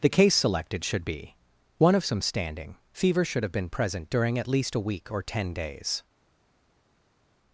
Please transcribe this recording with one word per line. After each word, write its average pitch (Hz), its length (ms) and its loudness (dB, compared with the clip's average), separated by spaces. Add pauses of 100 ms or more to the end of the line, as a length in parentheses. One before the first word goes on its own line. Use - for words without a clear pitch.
The 147 80 4
case 196 240 6
selected 90 500 0
should 90 220 -4
be 78 300 -8 (420)
one 170 160 8
of 196 100 2
some 101 180 -2
standing; 80 560 -6 (140)
fever 180 320 2
should 127 200 -2
have 98 80 -4
been 92 180 -2
present 95 400 -4
during 120 300 0
at 120 80 -6
least 131 260 0
a 123 60 0
week 101 320 -4
or 104 100 -2
ten 95 320 -4
days. 78 500 -6 (1500)